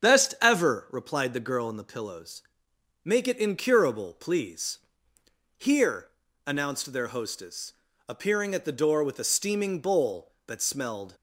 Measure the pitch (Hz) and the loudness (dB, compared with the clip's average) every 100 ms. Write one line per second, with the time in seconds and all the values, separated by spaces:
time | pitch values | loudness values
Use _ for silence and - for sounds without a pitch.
0 | 208 262 - - 233 208 165 104 - 127 | 8 6 6 4 4 6 4 2 -4 -10
1 | - 147 131 120 113 127 117 107 101 120 | -4 -2 -2 -4 -2 -2 -2 -8 -10 -10
2 | 104 85 85 - _ _ _ _ _ _ | -10 -10 -14 -18 _ _ _ _ _ _
3 | 165 240 247 247 214 190 - 240 156 110 | 0 2 2 0 -2 -2 4 6 6 0
4 | 92 - - 175 101 82 - - _ _ | -10 -10 -2 -2 -2 -8 -10 -10 _ _
5 | _ _ _ _ _ _ 262 285 202 98 | _ _ _ _ _ _ 2 4 2 0
6 | - _ _ _ - 143 143 135 - 131 | -14 _ _ _ -6 -4 -4 -6 -6 -6
7 | 120 123 110 - 90 - - _ _ _ | -4 -6 -8 -10 -14 -14 -14 _ _ _
8 | - - 196 208 202 185 - 135 156 151 | -14 -6 0 0 0 -4 -4 0 2 2
9 | 143 127 113 - 202 208 196 180 180 185 | 0 -2 -2 -2 0 -2 -2 -2 0 2
10 | 123 92 - _ - 113 - 139 123 107 | 2 -4 -14 _ -14 -6 -4 -4 -6 -6
11 | 95 - | -12 -16